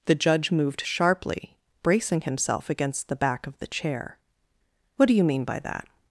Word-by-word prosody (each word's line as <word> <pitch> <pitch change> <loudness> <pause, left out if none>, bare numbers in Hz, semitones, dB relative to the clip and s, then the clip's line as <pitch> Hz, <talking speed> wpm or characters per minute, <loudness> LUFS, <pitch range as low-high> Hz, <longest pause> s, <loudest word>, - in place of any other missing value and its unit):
The 165 - +5
judge 155 +1 +3
moved 145 -4 +1
sharply, 180 +1 0 0.3
bracing 175 -2 +2
himself 135 -1 -2
against 140 -2 -2
the 140 - -3
back 135 0 -1
of 140 - -13
the - - -9
chair. - - -5 0.8
"What 275 -1 +7
do 250 - +6
you 205 -4 +5
mean 135 -5 +1
by - - -5
that?" - - -8
155 Hz, 175 wpm, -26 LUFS, 140-175 Hz, 0.8 s, What